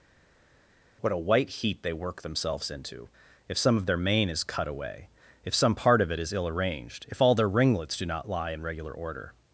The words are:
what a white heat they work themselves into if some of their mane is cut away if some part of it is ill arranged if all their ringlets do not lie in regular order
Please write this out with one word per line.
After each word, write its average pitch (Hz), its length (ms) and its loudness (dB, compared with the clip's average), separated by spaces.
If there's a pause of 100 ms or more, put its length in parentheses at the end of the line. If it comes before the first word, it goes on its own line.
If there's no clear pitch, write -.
(1000)
what 110 100 0
a 90 60 -2
white 107 320 2
heat - 320 -4
they 85 120 -2
work 87 280 -8
themselves 78 480 -6
into 64 380 -12 (400)
if 92 100 -4
some 120 180 4
of 95 100 0
their 90 120 2
mane 98 320 2
is 78 140 -4
cut - 240 -4
away 69 420 -8 (340)
if - 120 -4
some 117 180 4
part 120 280 6
of 85 100 2
it 82 80 -2
is 82 120 -4
ill 90 160 -2
arranged 82 600 -4
if - 100 -12
all 123 140 8
their 107 160 4
ringlets 104 480 2
do 92 80 -4
not 82 240 -6
lie 82 220 -4
in 78 100 -6
regular 80 300 -6
order 78 420 -10 (200)